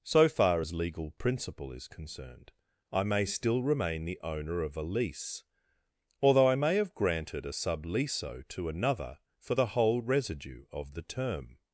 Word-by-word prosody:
So 160 Hz, 0 st, +7 dB
far 90 Hz, -, +3 dB
as 80 Hz, +1 st, -4 dB
legal 85 Hz, -2 st, -4 dB
principle 115 Hz, -, -4 dB
is 60 Hz, +1 st, -11 dB
concerned, 75 Hz, -6 st, -14 dB, 0.4 s
I 95 Hz, -, +2 dB
may 105 Hz, 0 st, +2 dB
still 115 Hz, +5 st, 0 dB
remain 85 Hz, -, 0 dB
the 90 Hz, +2 st, -6 dB
owner 80 Hz, +2 st, -4 dB
of 75 Hz, -2 st, -5 dB
a 80 Hz, -, -4 dB
lease, 110 Hz, +9 st, -3 dB, 0.8 s
although 135 Hz, -1 st, +8 dB
I 130 Hz, -, +5 dB
may 150 Hz, +7 st, +2 dB
have 210 Hz, -3 st, 0 dB
granted 80 Hz, -2 st, -1 dB
a -, -, -6 dB
sub 80 Hz, -1 st, -3 dB
leaso 85 Hz, -, -3 dB
to 85 Hz, -3 st, -5 dB
another 120 Hz, -, -2 dB, 0.2 s
for -, -, -3 dB
the 130 Hz, -2 st, +4 dB
whole 115 Hz, +2 st, +3 dB
residue 110 Hz, -, -2 dB
of 70 Hz, -1 st, -9 dB
the 85 Hz, -, -8 dB
term. 80 Hz, -, -6 dB
90 Hz, 170 wpm, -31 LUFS, 80-125 Hz, 0.8 s, although